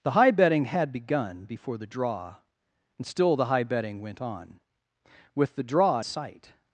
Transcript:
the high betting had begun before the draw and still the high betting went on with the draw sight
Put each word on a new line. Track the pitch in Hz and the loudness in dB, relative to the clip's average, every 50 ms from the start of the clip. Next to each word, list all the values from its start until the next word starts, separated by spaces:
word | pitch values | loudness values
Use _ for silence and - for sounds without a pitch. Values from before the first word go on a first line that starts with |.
| _ | _
the | 143 | 2
high | 127 202 247 262 | 4 6 6 6
betting | 220 180 185 165 160 151 139 | 6 6 4 6 6 2 0
had | 113 160 185 160 143 | 0 0 -2 -2 -2
begun | 127 123 117 120 147 147 117 98 90 87 95 | -4 -10 -4 -2 -2 -2 -2 -4 -8 -12 -12
before | 101 117 107 - 139 120 | -12 -12 -10 -8 -8 -8
the | 110 110 | -8 -10
draw | 107 - 127 127 120 110 92 90 90 - - _ _ _ _ _ _ _ _ _ _ _ | -10 -6 -4 -4 -2 -4 -6 -8 -12 -16 -18 _ _ _ _ _ _ _ _ _ _ _
and | - 131 | -12 -12
still | - - - 180 175 156 | -8 0 2 2 4 4
the | 131 127 | 2 2
high | 117 131 127 120 | 2 2 0 0
betting | 117 123 117 110 107 101 101 | 0 -2 -2 -2 -4 -8 -10
went | 104 107 101 - | -10 -12 -10 -8
on | 127 120 104 87 85 85 - - _ _ _ _ _ _ _ _ _ _ - - _ _ _ | -8 -8 -8 -10 -12 -16 -20 -20 _ _ _ _ _ _ _ _ _ _ -20 -20 _ _ _
with | 143 143 135 _ | 0 0 0 _
the | - 127 | -8 -6
draw | 117 135 170 196 190 139 117 | 0 2 4 4 4 2 0
sight | 107 - - 156 147 107 - - _ - _ _ _ _ | -4 -6 -8 -10 -10 -12 -14 -20 _ -20 _ _ _ _